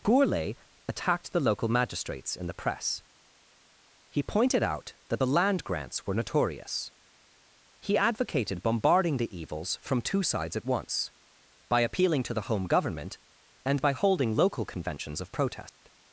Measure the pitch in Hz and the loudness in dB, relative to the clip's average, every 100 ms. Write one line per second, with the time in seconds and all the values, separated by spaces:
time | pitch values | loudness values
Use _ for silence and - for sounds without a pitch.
0 | - 254 254 92 82 120 - - - - | 6 4 4 2 -2 -6 -14 -12 -8 -4
1 | - 175 - 175 127 104 113 120 123 90 | -2 -2 0 0 2 2 2 2 2 -4
2 | - 69 - - 87 - - - - - | -6 -6 -6 -4 -6 -4 -4 -2 -4 -6
3 | - - - _ - _ - _ _ - | -10 -20 -20 _ -20 _ -20 _ _ -20
4 | _ 147 - 202 254 254 98 78 - - | _ -4 0 2 2 2 0 -2 -8 -20
5 | _ 113 131 151 196 190 - 82 65 - | _ -2 2 2 2 0 -2 -4 -2 -4
6 | - 98 110 151 104 71 - - - - | -2 -2 0 0 0 -2 -6 -8 -8 -14
7 | - - _ - _ _ _ - - 202 | -20 -20 _ -20 _ _ _ -12 0 2
8 | 208 220 254 151 107 90 113 113 143 180 | 2 0 -2 -2 -2 -2 0 2 4 4
9 | 175 139 117 87 78 78 90 - - 120 | 2 0 -2 -4 -8 -6 -6 -6 -2 -2
10 | - 196 185 92 82 107 127 120 - - | 0 0 0 0 -2 -4 -2 -4 -2 -6
11 | - - - - - _ _ 120 117 - | -6 -12 -20 -20 -20 _ _ 2 2 2
12 | 180 151 - 110 104 107 92 165 151 80 | 2 2 0 -4 0 0 2 2 2 -6
13 | 82 - - _ _ _ 131 143 147 135 | -8 -12 -18 _ _ _ -2 0 0 2
14 | 196 180 117 110 190 - 101 92 85 73 | 2 4 2 4 2 2 -6 -4 -6 -6
15 | - 76 95 - 135 - - - - _ | -6 -6 -6 -2 -2 -4 -16 -20 -20 _
16 | _ | _